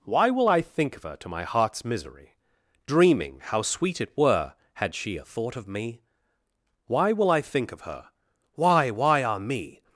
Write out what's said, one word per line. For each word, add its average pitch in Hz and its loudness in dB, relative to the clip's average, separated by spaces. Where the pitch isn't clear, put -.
Why 170 2
will 247 2
I 175 4
think 156 -4
of - -20
her 78 -10
To - -14
my 85 -6
heart's 113 -2
misery? 73 -8
Dreaming 147 4
how 110 -2
sweet - -4
it 107 -6
were 98 2
Had 95 -4
she 98 -8
a 69 -10
thought 117 -8
of 107 -12
me: 110 -8
Why 170 0
will 208 2
I 160 4
think 127 -4
of - -14
her! 73 -12
Why, 160 4
why, 139 2
ah 110 0
me! 98 -6